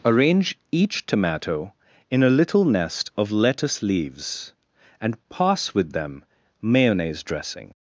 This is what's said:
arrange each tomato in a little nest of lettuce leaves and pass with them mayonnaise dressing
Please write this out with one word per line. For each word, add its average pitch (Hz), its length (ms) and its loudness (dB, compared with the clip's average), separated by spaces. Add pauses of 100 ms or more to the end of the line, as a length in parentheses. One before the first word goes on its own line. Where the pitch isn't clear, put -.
arrange 147 540 4 (140)
each 185 340 0
tomato 82 680 -2 (360)
in 131 140 2
a 127 60 6
little 165 360 4
nest 95 500 0
of 104 160 -2
lettuce 117 520 0
leaves 78 720 -4 (460)
and 113 160 -4 (140)
pass - 460 -2
with 95 160 0
them 73 340 -8 (340)
mayonnaise 107 640 2
dressing - 540 -10 (200)